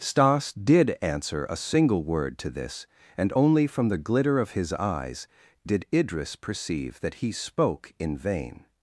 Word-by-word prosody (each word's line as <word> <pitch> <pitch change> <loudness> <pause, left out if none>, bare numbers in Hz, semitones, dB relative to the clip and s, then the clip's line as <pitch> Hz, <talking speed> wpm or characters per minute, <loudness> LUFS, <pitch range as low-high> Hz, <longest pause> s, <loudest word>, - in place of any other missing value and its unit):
Stas 140 0 +4
did 155 +12 +5
answer 75 -2 -3
a - - -6
single 150 - +3
word 75 -4 -3
to - - -6
this - - -9 0.3
and 95 +2 +1
only 150 +2 +6
from 130 -5 0
the 100 - 0
glitter 135 - +2
of 110 -5 -1
his 90 -5 -3
eyes 75 -12 -4 0.4
did 100 -4 0
Idris 90 - 0
perceive 70 -7 -6
that - - -4
he - - -4
spoke - - -2
in 75 -3 -4
vain. 85 -9 -5
100 Hz, 165 wpm, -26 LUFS, -, 0.4 s, only